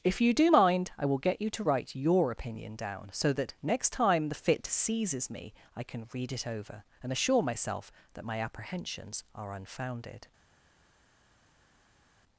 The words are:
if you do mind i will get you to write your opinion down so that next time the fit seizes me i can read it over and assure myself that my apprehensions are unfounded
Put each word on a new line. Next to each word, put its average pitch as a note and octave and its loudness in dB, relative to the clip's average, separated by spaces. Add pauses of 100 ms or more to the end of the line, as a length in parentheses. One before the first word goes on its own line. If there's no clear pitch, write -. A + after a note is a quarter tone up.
if - 2
you A#3+ 6
do D#4 6
mind F#3 6
i C#3+ 0
will C#3 2
get F3+ 0
you G#3+ 0
to G#3+ -8
write C3+ 0
your D3+ 4
opinion A2 -8
down G2 -8
so C#3+ 2
that C3 -2
next G3 0
time F3 2
the D3 -4
fit - 2
seizes G3 -2
me F#2+ -10 (240)
i A#2+ -6
can A2+ -10
read B2+ -6
it B2 -6
over G#2+ -8 (180)
and B2+ -4
assure B3+ 4
myself G#2+ -4 (220)
that F2 -10
my A2 -4
apprehensions A2+ -8 (140)
are G2+ -8
unfounded A2+ -8 (2000)